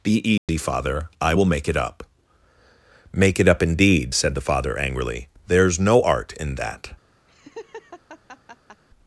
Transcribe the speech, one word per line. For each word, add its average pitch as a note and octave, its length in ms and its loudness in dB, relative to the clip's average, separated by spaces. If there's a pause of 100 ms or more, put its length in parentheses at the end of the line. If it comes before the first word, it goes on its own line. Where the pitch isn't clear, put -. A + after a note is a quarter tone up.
"Be G#2+ 240 0
easy, G2 300 0
father, C2+ 520 -4 (100)
I D#2+ 140 2
will F#2+ 120 4
make D#2 220 0
it D2+ 100 -2
up." - 280 -6 (1080)
"Make F#2+ 280 2
it F#2 80 6
up F2 140 4
indeed," E2 520 2
said C#2 220 -2
the C2+ 120 -6
father C2+ 300 -2
angrily, B1+ 520 -8 (200)
"there's F2+ 320 2
no G#2+ 220 4
art C#2 320 0
in C#2+ 240 -8
that." A1 340 -10 (2250)